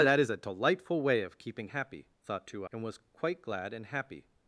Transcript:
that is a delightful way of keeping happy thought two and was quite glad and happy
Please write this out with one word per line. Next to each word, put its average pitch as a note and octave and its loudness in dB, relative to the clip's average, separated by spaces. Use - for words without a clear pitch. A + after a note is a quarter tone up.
that C#3 6
is A#2+ 4
a G2+ -2
delightful D3 0
way B2+ 4
of F2+ -6
keeping A2 -10
happy A2+ -8
thought G2 -6
two G2+ -10
and A2+ -8
was A2 -8
quite F3 -4
glad G2+ -6
and A2+ -10
happy C3 -8